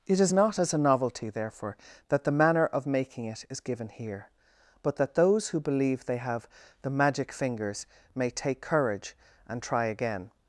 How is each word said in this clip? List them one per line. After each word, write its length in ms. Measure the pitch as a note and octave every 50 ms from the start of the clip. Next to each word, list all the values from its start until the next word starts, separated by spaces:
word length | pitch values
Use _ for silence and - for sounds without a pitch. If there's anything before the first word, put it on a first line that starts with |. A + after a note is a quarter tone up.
| _
It 120 | - F#3+ F#3
is 140 | G3 F3
not 260 | F#3 F#3+ G#3 A3 G3+
as 160 | - F3+ E3 -
a 40 |
novelty, 520 | D3+ D3 C#3+ C3+ B2 C3 A#2+ - - A#2+ A2
therefore, 480 | - A2+ A2 A2 - - - G#2 G2 _ - - - - _
that 160 | _ C#3+ C#3 -
the 80 | D3+
manner 340 | C#3+ D3 D#3 E3 E3 E3 E3
of 200 | - - C#3+ C3
making 400 | C#3+ C#3 C3 C3 - - - A#2
it 200 | A2 A2 - - _
is 100 | - -
given 300 | _ - B2 A#2 A#2 G#2+
here, 400 | - - A#2 A2 G2+ G2 - _ _ _ _ _ _ _ _ _ _ _
but 140 | - C#3+ C#3
that 200 | - C#3 - _
those 340 | - E3+ F#3+ G3+ A3 G#3 -
who 100 | - D#3+
believe 460 | D3+ D3+ C#3 C3+ C3+ C3+ C3 B2 -
they 120 | - B2+
have 300 | A#2+ B2+ B2+ A#2 A#2 - _ _ - - - _ _
the 80 | - C#3
"magic 420 | C3+ C#3 C#3+ C#3+ C3+ C#3+ C3 -
fingers" 540 | - - C#3 C3 A#2+ G#2+ G#2+ G2+ G2+ - - _ _ - _ _ _
may 140 | B2+ B2+ B2
take 320 | - - - C#3+ C3 _
courage 540 | - - E3 D#3 C3+ A#2 G#2 F#2+ - - - _ _ _ _ _ _
and 140 | - A2+ B2
try 240 | - - C3+ A#2+ A#2
again. 460 | A2+ G#2+ - B2 A#2 G#2+ F#2 F2+ A2 _ _ _